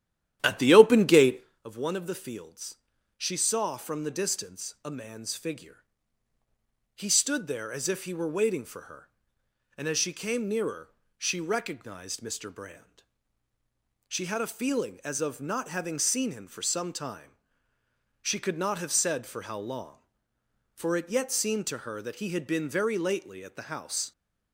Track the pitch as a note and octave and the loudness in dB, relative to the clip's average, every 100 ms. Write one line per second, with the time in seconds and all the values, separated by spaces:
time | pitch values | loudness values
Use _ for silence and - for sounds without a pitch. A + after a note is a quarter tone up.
0 | _ _ _ _ C3 - B2+ F#3 A3 A#3+ | _ _ _ _ 0 4 10 12 12 10
1 | F3 E3 C3 B2 - _ A#2 A2 D3 F#3 | 10 10 10 4 -16 _ -14 -6 -4 -4
2 | F3 F3+ - A2 D#2+ - - - _ _ | -6 -8 -8 -12 -12 -14 -16 -16 _ _
3 | _ _ - F3+ - A3+ G3 D#3 - D3+ | _ _ -6 0 0 2 -2 -4 -6 -4
4 | D3+ C#3 F#3+ - F#2 F#2 - - D3+ C#3 | -2 -2 -2 -2 -6 -12 -14 -12 -12 -10
5 | A2 A2 A2 - E3 D3 D2+ - _ _ | -12 -12 -10 -6 -8 -8 -14 -20 _ _
6 | _ _ _ _ _ _ _ _ _ - | _ _ _ _ _ _ _ _ _ -10
7 | G3+ - - C#4+ D#3 B2 A2 C3 C#3 F#3 | 0 2 2 -2 -4 -6 -6 -6 -4 -4
8 | F3+ E3+ E3+ E3 A3 E3+ A2 F2+ - C#2+ | -6 -6 -4 0 0 0 -8 -14 -16 -20
9 | - _ _ _ _ _ _ - D3+ D#3 | -20 _ _ _ _ _ _ -8 -4 -2
10 | F3+ - G#3 A#3+ G3+ A3 F3+ F2 - _ | -2 -4 -4 -4 -2 -2 -2 -4 -14 _
11 | _ _ - F3+ D#3+ A3+ A#3 C3+ A2 F#2 | _ _ -4 -4 -2 -4 -4 -12 -12 -14
12 | F#2+ - A2+ - G#2 F2+ G2 D#2+ - - | -10 -10 -8 -8 -10 -12 -14 -16 -20 -20
13 | _ _ _ _ _ _ _ _ _ _ | _ _ _ _ _ _ _ _ _ _
14 | _ - F3+ A3 A3 - C4 C4+ B2+ F#2 | _ -8 -4 -2 -4 -2 0 0 -2 -6
15 | D3 C#3 D3+ - C#3+ A#3 G#3+ F3+ E3+ D#3 | -6 -2 -2 -4 -6 -6 -4 -6 -4 -2
16 | - B3+ B3+ A#2+ F#2+ - - F3 F3 E3+ | 0 0 -2 -4 -14 -6 -2 -2 -4 -6
17 | C#3 F2+ C#2+ _ _ _ _ _ _ _ | -8 -10 -16 _ _ _ _ _ _ _
18 | _ _ - G#3 G3 D#3+ F#3+ F#3+ E3+ - | _ _ -4 -2 -2 -2 -2 -2 0 0
19 | F3 C#3+ A2+ A#2+ G2+ G#2+ G#2+ B2+ E2 - | 2 -2 -4 -10 -8 -8 -6 -8 -10 -18
20 | _ _ _ _ _ _ _ - E3 E3+ | _ _ _ _ _ _ _ -4 0 0
21 | E3+ A#3 C4 - G#3+ A3 F3+ B2+ A#2 G#2+ | 0 -2 0 -2 0 0 -2 -6 -8 -8
22 | A2 - G#3 F3 D3+ D#3+ D3+ D#3 A3 G#3 | -8 -6 -4 -4 -2 -2 0 0 0 0
23 | E3+ G3 - F#2+ F#2+ - B2 D3 D#2+ - | 0 -2 -6 -14 -14 -14 -10 -10 -6 -6
24 | - _ _ _ _ | -6 _ _ _ _